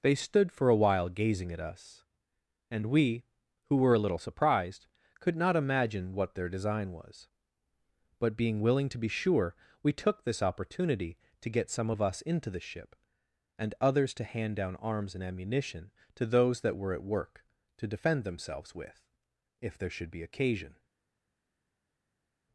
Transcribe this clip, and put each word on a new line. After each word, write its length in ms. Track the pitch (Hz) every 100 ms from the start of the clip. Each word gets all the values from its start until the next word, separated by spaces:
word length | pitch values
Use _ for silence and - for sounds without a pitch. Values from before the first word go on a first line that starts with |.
They 140 | 139
stood 360 | 143 - 208 190
for 160 | - 131
a 60 |
while 340 | 110 104 95 87
gazing 420 | 92 110 101 90
at 80 | 82
us, 440 | 85 90 - - _ _ _ _ _ _ _
and 160 | 110 107
we, 360 | 147 139 117 _ _ _ _
who 120 | _ 139
were 160 | 131
a 60 | 113
little 180 | 104 85
surprised, 720 | - - 151 117 90 - _ _ _ _
could 160 | -
not 200 | 165 175
imagine 580 | 170 135 135 120 104 92
what 200 | 95 95
their 160 | 98 90
design 420 | 92 104 107 98
was; 380 | 85 - - - _ _ _ _ _ _ _ _ _
but 180 | 117
being 260 | 110 117 107
willing 280 | 110 135 139
to 80 | 120
be 100 | 113
sure, 480 | - 185 156 87 - _ _
we 100 | 147
took 300 | - - 214
this 180 | - 110
opportunity 760 | 95 - 92 - 180 113 85 - _ _
to 100 | 123
get 180 | 113 -
some 220 | - 113
of 100 | 107
us 220 | 101 -
into 280 | - 165 117
the 120 | 90
ship, 340 | - 90 - _ _ _ _ _ _ -
and 160 | 110 -
others 320 | 135 139 135
to 100 | -
hand 320 | 110 113 110 104
down 220 | 95 92
arms 360 | 113 107 101
and 100 | 92
ammunition 680 | 92 92 92 131 - 82 101 _ _ -
to 100 | 117
those 360 | 123 123 120
that 160 | 113 95
were 160 | 98
at 100 | 90
work, 420 | 98 104 - - _ _ _ _
to 100 | 110
defend 380 | - 165 151
themselves 500 | 101 87 - 80 -
with 320 | 87 - _ _ _ _ _ _ _
if 180 | 107 -
there 120 | 90
should 200 | - 85
be 140 | 85
occasion. 560 | 82 - 135 104 78 - _ _ _ _ _ _ _ _ _ _ _ _ _ _ _ _ _